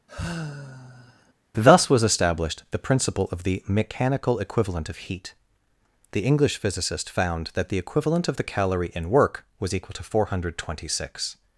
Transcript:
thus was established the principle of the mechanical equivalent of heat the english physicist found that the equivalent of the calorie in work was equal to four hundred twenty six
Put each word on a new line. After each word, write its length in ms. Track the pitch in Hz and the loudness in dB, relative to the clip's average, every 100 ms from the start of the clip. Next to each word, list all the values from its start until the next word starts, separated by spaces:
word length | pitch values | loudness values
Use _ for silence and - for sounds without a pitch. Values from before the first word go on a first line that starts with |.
| _ - 165 170 156 143 139 131 127 - - _ _ _ _ - | _ -10 -8 -8 -10 -12 -14 -16 -18 -20 -20 _ _ _ _ 6
thus 300 | 120 175 - | 10 10 8
was 160 | 131 | 4
established 600 | 110 - 87 85 80 - _ | 4 2 2 2 -2 -4 _
the 60 | - | -8
principle 520 | - 131 - - 95 | 0 0 0 -2 -2
of 120 | 87 | -2
the 200 | 95 92 - | -2 -4 0
mechanical 720 | 101 104 - 127 139 - 113 | -2 -2 -2 -2 0 0 -2
equivalent 500 | 101 - 101 85 78 | 0 0 0 -2 -6
of 80 | - | -10
heat 360 | - 92 - - _ _ _ _ _ _ _ | -10 -12 -12 -20 _ _ _ _ _ _ _
the 80 | 107 | -2
english 380 | 104 147 143 - | 2 4 4 2
physicist 520 | 104 92 - 85 - | -4 -2 -6 -6 -6
found 400 | - 90 85 80 | -2 0 -2 -4
that 160 | - 92 | -6 -2
the 80 | 98 | -4
equivalent 500 | - 151 151 170 170 | -2 -2 0 0 -2
of 80 | 139 | -4
the 80 | |
calorie 480 | - - 95 92 87 | -6 -2 0 0 -2
in 160 | 85 82 | -4 2
work 360 | 127 120 - _ _ | 4 4 0 _ _
was 160 | 95 | -4
equal 220 | 95 - | -4 -8
to 100 | - | -16
four 220 | - 107 101 | -2 -2 0
hundred 320 | 95 85 82 | -2 -4 -8
twenty 460 | - 80 78 - | -10 -10 -8 -6
six 320 | 76 - - - _ | -6 -8 -10 -12 _